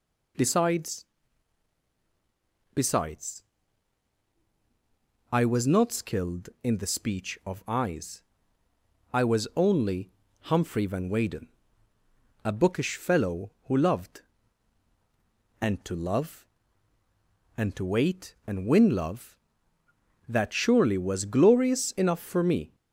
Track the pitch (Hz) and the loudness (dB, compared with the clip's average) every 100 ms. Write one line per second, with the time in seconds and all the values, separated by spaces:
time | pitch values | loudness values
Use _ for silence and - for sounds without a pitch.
0 | _ _ _ - 123 180 170 170 160 - | _ _ _ -4 0 2 2 0 -6 -14
1 | - _ _ _ _ _ _ _ _ _ | -16 _ _ _ _ _ _ _ _ _
2 | _ _ _ _ _ _ _ - 131 120 | _ _ _ _ _ _ _ -4 0 0
3 | 78 78 - - _ _ _ _ _ _ | -2 -8 -14 -14 _ _ _ _ _ _
4 | _ _ _ _ _ _ _ _ _ _ | _ _ _ _ _ _ _ _ _ _
5 | _ _ _ 120 120 120 123 190 233 - | _ _ _ 2 2 2 4 4 2 -2
6 | - 101 90 87 - _ 123 107 95 - | -4 -4 -4 -6 -12 _ -2 -2 -2 -4
7 | 117 95 - - - 98 - 120 113 80 | -4 -4 -8 -12 -10 -10 -4 -4 -4 -6
8 | - - _ _ _ _ _ _ _ _ | -12 -18 _ _ _ _ _ _ _ _
9 | _ 123 123 113 107 - 190 180 104 92 | _ 0 2 2 0 0 2 2 0 -2
10 | 95 _ _ _ - 165 165 113 101 92 | -8 _ _ _ 0 0 0 -2 -2 -2
11 | 92 107 110 78 - _ _ _ _ _ | -2 -2 -2 -4 -14 _ _ _ _ _
12 | _ _ _ _ 110 107 180 180 - - | _ _ _ _ -6 2 0 2 -6 -6
13 | - 175 95 85 101 _ - 131 175 113 | 0 2 2 -4 -10 _ -2 2 2 0
14 | 90 - _ _ _ _ _ _ _ _ | -6 -20 _ _ _ _ _ _ _ _
15 | _ _ _ _ _ _ 110 95 - 87 | _ _ _ _ _ _ -2 -2 -6 -6
16 | 85 107 160 - _ _ _ _ _ _ | -2 -2 -4 -14 _ _ _ _ _ _
17 | _ _ _ _ _ - 107 - 92 107 | _ _ _ _ _ -4 -4 -2 -2 2
18 | 156 185 - _ - 98 98 175 233 98 | 0 -2 -14 _ -8 -6 2 4 6 2
19 | 80 107 - _ _ _ _ _ _ _ | -4 -8 -16 _ _ _ _ _ _ _
20 | _ _ - 113 104 - - 240 143 98 | _ _ -2 -2 0 -2 4 4 4 2
21 | 92 98 104 123 190 247 254 254 - - | 0 -2 0 6 6 6 2 -2 -4 0
22 | 185 170 - 180 175 117 - _ _ | 0 -2 -4 0 2 0 -4 _ _